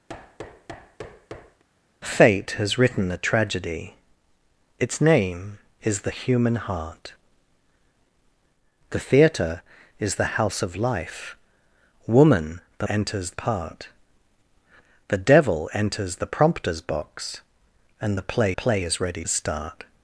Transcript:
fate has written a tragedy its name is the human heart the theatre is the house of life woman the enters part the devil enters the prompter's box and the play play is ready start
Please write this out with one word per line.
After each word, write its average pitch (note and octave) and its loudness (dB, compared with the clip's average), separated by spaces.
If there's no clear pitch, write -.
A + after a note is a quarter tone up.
fate G#2 2
has G#2 -2
written A2+ 2
a F2 -4
tragedy F2+ -4
its - -4
name G#2 2
is G#2 -2
the F#2+ -4
human A#2+ 0
heart E2 -8
the - -4
theatre B2+ 4
is G#2 -4
the - -2
house A2 0
of F2+ -6
life G2+ -6
woman A2 6
the G#2 -4
enters G2 -2
part - -6
the G2+ 0
devil G#2 4
enters G2+ -2
the G2+ -4
prompter's G#2 0
box - -8
and G#2 -2
the F#2+ -4
play G2 0
play G2+ -2
is E2 -4
ready F2 -4
start D#2 -6